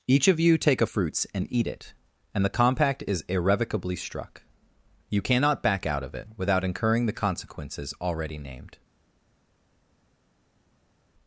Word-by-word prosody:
"Each 135 +1 +5
of 185 -4 +6
you 165 0 +6
take 145 -5 +3
a - - +6
fruits 90 -7 0
and - - -2
eat 120 -2 +1
it, - - -8 0.4
and 100 -1 +1
the - - +3
compact 130 +5 +2
is 95 -6 -2
irrevocably 95 0 0
struck. - - -9 0.7
You 100 - +1
cannot 140 +5 +2
back 100 -3 +1
out 75 -3 -1
of 70 - -10
it - - -9
without 95 -1 +1
incurring 110 +5 +1
the 105 - 0
consequences 80 -8 -5
already 80 -3 -4
named. 65 -3 -13
100 Hz, 145 wpm, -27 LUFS, 90-125 Hz, 0.7 s, of